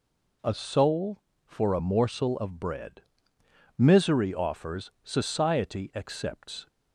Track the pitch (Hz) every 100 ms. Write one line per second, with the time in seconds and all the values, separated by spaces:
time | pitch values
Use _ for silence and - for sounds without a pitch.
0 | _ _ _ _ 120 107 - - 147 160
1 | 196 202 _ _ _ - 107 90 87 101
2 | 120 - 127 127 104 87 92 67 - -
3 | _ _ _ _ _ _ _ - 131 190
4 | 175 143 98 90 85 76 82 85 - _
5 | - 143 - - 156 160 101 95 95 104
6 | - - 85 - - - - _ _